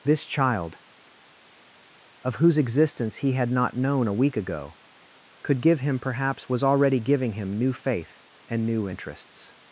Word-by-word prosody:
This 150 Hz, +2 st, +2 dB
child, 115 Hz, -, 0 dB, 1.5 s
of 130 Hz, -3 st, -2 dB
whose 165 Hz, +2 st, +5 dB
existence 130 Hz, -4 st, +2 dB
he 135 Hz, -3 st, 0 dB
had 125 Hz, -2 st, 0 dB
not 125 Hz, 0 st, +1 dB
known 130 Hz, -2 st, +1 dB
a 100 Hz, -, -1 dB
week 135 Hz, +5 st, +2 dB
ago, 105 Hz, -4 st, -6 dB, 0.7 s
could 130 Hz, -4 st, +1 dB
give 165 Hz, -4 st, +5 dB
him 135 Hz, -2 st, -1 dB
perhaps 135 Hz, +1 st, -3 dB
was 125 Hz, +1 st, 0 dB
already 135 Hz, -1 st, +4 dB
giving 130 Hz, -2 st, +1 dB
him 100 Hz, -2 st, -5 dB
new 125 Hz, +5 st, +1 dB
faith 120 Hz, -10 st, -5 dB, 0.2 s
and 115 Hz, -1 st, -2 dB
new 110 Hz, -4 st, -1 dB
interests. 95 Hz, -, -9 dB
130 Hz, 155 wpm, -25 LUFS, 115-140 Hz, 1.5 s, whose